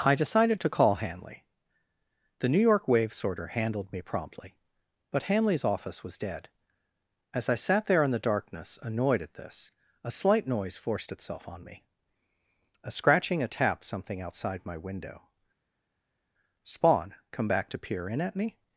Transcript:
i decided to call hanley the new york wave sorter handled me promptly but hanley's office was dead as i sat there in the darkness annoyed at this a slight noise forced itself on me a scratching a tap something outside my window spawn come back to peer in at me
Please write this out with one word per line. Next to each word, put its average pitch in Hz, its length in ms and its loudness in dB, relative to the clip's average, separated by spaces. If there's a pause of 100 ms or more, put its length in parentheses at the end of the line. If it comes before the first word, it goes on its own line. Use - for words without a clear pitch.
i 139 120 6
decided 220 460 2
to 151 80 0
call 110 260 4
hanley 87 480 -10 (960)
the 127 100 0
new 160 120 4
york 220 260 4
wave 113 260 4
sorter 87 340 -4
handled 107 440 -2
me 92 100 -6
promptly - 560 -8 (540)
but 143 120 0
hanley's 202 420 2
office 98 380 -2
was 90 140 -10
dead 85 320 -6 (840)
as 113 120 0
i 127 80 2
sat 196 300 2
there 180 160 6
in 143 80 4
the 120 180 0
darkness 101 540 -2
annoyed 120 400 2
at 78 140 -12
this - 340 -10 (340)
a 120 60 -6
slight 196 380 2
noise 104 280 -2
forced - 360 -4
itself - 360 -8
on 87 160 -12
me - 200 -18 (1000)
a - 60 -10
scratching 160 540 2
a 113 40 -2
tap 110 380 0
something 95 380 -6
outside 95 440 -6
my 87 120 -8
window 92 460 -10 (1400)
spawn 98 500 2 (160)
come 113 160 -2
back 98 220 0
to - 100 -8
peer 90 300 -4
in 123 120 -2
at 185 140 -4
me 214 220 -4 (200)